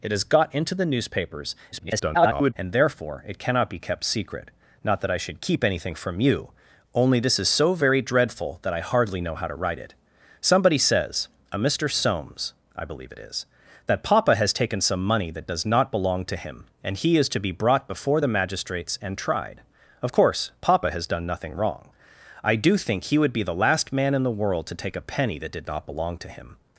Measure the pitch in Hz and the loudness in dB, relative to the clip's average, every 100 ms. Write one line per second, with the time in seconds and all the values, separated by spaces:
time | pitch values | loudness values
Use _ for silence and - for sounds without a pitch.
0 | - 143 - 156 160 143 160 185 175 127 | -2 -2 4 4 4 0 -2 -2 0 -2
1 | - 101 85 76 71 - - - 85 107 | -2 -4 -4 -8 -10 -12 -14 -14 -4 -2
2 | 82 78 - - 139 117 92 113 156 - | 0 4 4 4 0 -2 -2 2 2 0
3 | 76 69 - 98 - 123 110 87 - 85 | -10 -10 -12 -6 -2 0 0 -4 -6 -4
4 | - 113 98 62 - _ _ _ - 98 | -2 -4 -6 -10 -12 _ _ _ -2 -2
5 | 92 90 - 80 - 165 110 90 92 80 | 0 -2 -4 -8 -2 2 2 0 -6 -6
6 | 95 87 135 90 - _ _ _ _ 120 | -6 2 2 2 -2 _ _ _ _ 2
7 | 127 123 120 - 95 - 156 180 139 135 | 4 4 2 0 0 2 2 4 2 2
8 | - 123 120 - 80 - 95 85 - 123 | 2 2 2 -2 -8 -4 -4 -4 0 0
9 | 113 92 85 78 85 76 87 76 53 - | 2 -2 -4 -4 -6 -4 -4 -4 -10 -18
10 | _ _ _ - - 185 185 147 - 101 | _ _ _ -6 2 6 6 4 4 2
11 | 73 - - _ _ 101 131 - 147 - | 0 -6 -8 _ _ -2 0 0 -2 0
12 | 123 87 64 - - _ _ - 78 71 | 0 0 -4 -10 -12 _ _ -12 -10 -10
13 | 64 57 53 - - _ - - - 101 | -12 -14 -10 -12 -12 _ -20 -12 -2 -2
14 | - 220 180 107 107 - 117 98 - 92 | 4 4 6 4 2 2 -2 0 0 0
15 | 98 110 85 80 78 85 107 117 135 110 | 2 2 0 -6 -6 -4 2 2 2 0
16 | 92 92 92 92 78 62 - _ 98 98 | 0 0 -4 -6 -8 -12 -20 _ -8 -2
17 | 165 165 131 113 98 87 110 139 - 92 | 2 4 2 0 -4 0 2 2 0 -6
18 | - 151 143 104 92 95 - 90 85 - | 0 2 2 2 0 -4 -4 -6 -6 -8
19 | 98 95 - 104 57 - _ _ _ _ | -6 -6 -2 -4 -4 -14 _ _ _ _
20 | 123 - 147 - - _ - 185 87 85 | 0 4 4 4 -8 _ 2 2 2 -4
21 | 82 85 85 87 80 80 104 - - _ | -4 -4 -2 -6 -8 -2 -2 -2 -14 _
22 | - - - - 110 113 151 208 - 98 | -20 -20 -20 -6 0 2 4 2 0 -4
23 | - 147 147 117 90 85 113 156 - 135 | 0 2 2 0 -2 2 2 2 0 0
24 | 139 139 127 107 104 87 78 85 98 90 | 2 2 0 0 0 0 -4 -8 -6 -8
25 | - - 123 76 78 85 80 78 - 73 | -6 -4 -2 -4 -8 -8 -6 -8 -6 -4
26 | 82 87 78 - 60 - _ | -4 -6 -10 -14 -18 -20 _